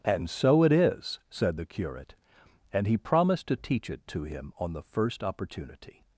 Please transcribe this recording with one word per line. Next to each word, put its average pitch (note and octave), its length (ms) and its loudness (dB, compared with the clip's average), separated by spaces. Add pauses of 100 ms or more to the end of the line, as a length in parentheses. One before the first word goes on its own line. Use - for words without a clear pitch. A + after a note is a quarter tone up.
"And F2+ 260 0
so D3 340 4
it D#3 80 6
is," - 480 2 (100)
said F2 300 -2
the E2 80 -6
curate, C#2 500 -8 (560)
and G2+ 160 0
he A2 100 2
promised F3 500 2
to C3+ 80 0
teach - 340 -4
it - 200 -10
to D#2 140 -6
him D2 360 -10
on E2+ 140 -4
the E2+ 100 -8
first - 400 -4
opportunity. - 800 -10 (140)